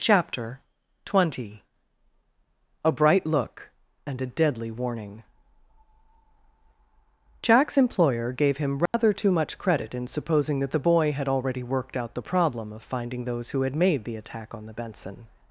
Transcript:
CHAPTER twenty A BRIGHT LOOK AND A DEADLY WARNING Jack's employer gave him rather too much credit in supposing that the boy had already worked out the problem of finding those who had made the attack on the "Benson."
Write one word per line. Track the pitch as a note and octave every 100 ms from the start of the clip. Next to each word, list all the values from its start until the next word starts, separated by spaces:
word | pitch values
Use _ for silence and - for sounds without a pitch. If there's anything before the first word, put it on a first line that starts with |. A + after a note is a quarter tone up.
CHAPTER | - G3 - - A2+ C3 _ _ _ _
twenty | - G3 E3+ C3+ G#2+ G#2 _ _ _ _ _ _ _ _ _ _ _ _
A | D#3+
BRIGHT | C#3 D3+ F#3 D#3+
LOOK | D3+ - - - _ _ _ -
AND | B2+
A |
DEADLY | B2+ C#3 D#3 A2+ A2+
WARNING | A2+ B2 A#2 G#2 G#2+ - _ _ _ _ _ _ _ _ _ _ _ _ _ _ _ _ _ _ _ _ _
Jack's | - A#3 D4 -
employer | B3+ - D#3 A#2 A#2+
gave | B2+ C#3+ C#3
him | C#3+ C#3
rather | E3+ A#3 A3
too | G3+ G3+
much | F3 D3+ -
credit | - D#3+ B2
in | B2 B2
supposing | - - D#3 C#3+ C#3
that | C3+
the | D3+ E3+
boy | E3+ D#3
had | C#3 C3+
already | C3+ C3 B2+
worked | B2 C3 - C3
out | A#2+
the | -
problem | - F#3 E3 A#2 G#2+
of | G#2+
finding | - B2+ A#2+ B2
those | B2 A#2+ A#2+
who | C3+
had | C3
made | D3 F#3 C#3+
the | A2 A2
attack | - A2+ G#2+
on | A2 A2
the |
"Benson." | A2 A#2 G#2+ G#2+ G#2+ A2 _ _